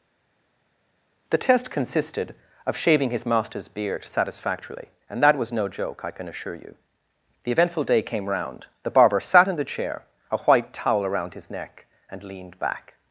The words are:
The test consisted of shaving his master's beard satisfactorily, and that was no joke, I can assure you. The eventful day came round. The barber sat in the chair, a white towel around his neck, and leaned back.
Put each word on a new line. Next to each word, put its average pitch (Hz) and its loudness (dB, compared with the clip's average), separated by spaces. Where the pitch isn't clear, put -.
The 156 4
test 247 2
consisted 127 -2
of 127 -4
shaving 139 4
his 120 -4
master's 110 0
beard 101 -6
satisfactorily, - -6
and 117 -6
that 147 6
was 113 -4
no 110 -2
joke, 92 -6
I 85 -8
can 92 -10
assure 87 -8
you. - -14
The 120 -4
eventful 160 2
day 120 2
came 101 -4
round. 85 -6
The 113 -4
barber 113 6
sat 185 6
in 175 -2
the 147 -2
chair, - -6
a 107 0
white 123 4
towel 107 0
around 92 -4
his 98 -14
neck, 90 -10
and 95 -12
leaned 92 -12
back. - -6